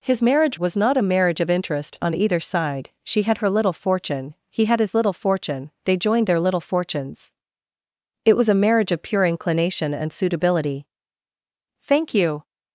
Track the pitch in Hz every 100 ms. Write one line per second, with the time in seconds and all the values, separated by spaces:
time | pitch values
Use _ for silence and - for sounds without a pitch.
0 | - 247 233 285 311 165 175 202 220 285
1 | 196 185 180 170 170 180 - 147 147 -
2 | 170 160 208 175 - 175 160 139 - _
3 | - 214 202 220 202 208 214 165 190 185
4 | - 139 135 - _ - 214 226 214 226
5 | 220 180 196 190 - 135 143 _ - 185
6 | 208 233 196 170 180 185 - 180 175 147
7 | 135 - - _ _ _ _ _ _ _
8 | _ _ - 220 220 196 208 226 196 170
9 | - 202 180 170 180 165 170 - 151 143
10 | 151 - 180 165 175 175 147 139 - _
11 | _ _ _ _ _ _ _ _ - 285
12 | 320 208 170 151 _ _ _